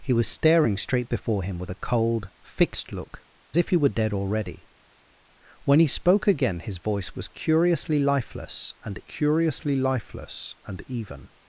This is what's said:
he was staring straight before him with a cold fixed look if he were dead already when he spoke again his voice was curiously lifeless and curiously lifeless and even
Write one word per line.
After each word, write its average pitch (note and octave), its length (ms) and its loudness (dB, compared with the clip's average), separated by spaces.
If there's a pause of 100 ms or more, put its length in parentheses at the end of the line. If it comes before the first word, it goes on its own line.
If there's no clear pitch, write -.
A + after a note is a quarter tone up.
he C3 120 0
was A#2 140 4
staring D#3 500 4
straight B2 320 0
before G#2 340 -2
him F2+ 160 -4
with F2 100 -6
a - 160 -8
cold A2+ 460 0 (100)
fixed - 500 -2
look - 360 -10 (280)
if C3 140 2
he F3+ 60 4
were C3 240 2
dead G#2+ 140 0
already G2 540 -4 (960)
when C#3 160 6
he E3 80 6
spoke G3 400 2
again B2 320 0
his F#2+ 180 -6
voice G2+ 380 -4
was - 120 -4
curiously D#3+ 680 0
lifeless C#3 760 -2 (100)
and G2+ 160 -6
curiously D3+ 760 0
lifeless - 800 -4 (100)
and F#2 200 -8
even G#2+ 440 -8 (180)